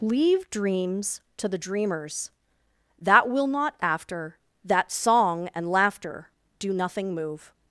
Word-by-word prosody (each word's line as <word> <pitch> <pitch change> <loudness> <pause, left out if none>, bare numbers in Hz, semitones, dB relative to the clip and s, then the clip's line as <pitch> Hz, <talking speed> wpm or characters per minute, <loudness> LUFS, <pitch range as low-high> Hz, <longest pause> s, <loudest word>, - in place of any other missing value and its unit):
Leave 330 +12 +2
dreams 195 -1 -2 0.2
to 210 - -2
the 190 -2 -4
dreamers 185 -4 -4 0.7
That 240 0 +7
will 275 +2 +1
not 285 +2 -1
after, 160 0 -3 0.3
That 185 -2 +2
song 200 -7 +3
and 170 +1 -5
laughter 195 +2 0 0.3
Do 195 -1 -4
nothing 185 +1 -3
move. 155 -2 -8
195 Hz, 125 wpm, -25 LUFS, 175-225 Hz, 0.7 s, That